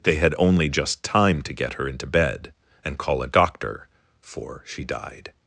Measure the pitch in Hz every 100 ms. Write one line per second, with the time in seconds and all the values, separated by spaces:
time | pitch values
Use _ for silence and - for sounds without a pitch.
0 | - 78 82 - 90 90 76 71 76 -
1 | - 104 101 78 69 67 64 - 67 65
2 | 62 82 76 50 - _ _ _ 73 73
3 | - 69 64 90 87 - 52 50 - _
4 | _ _ - - - - - - 67 67
5 | - - - _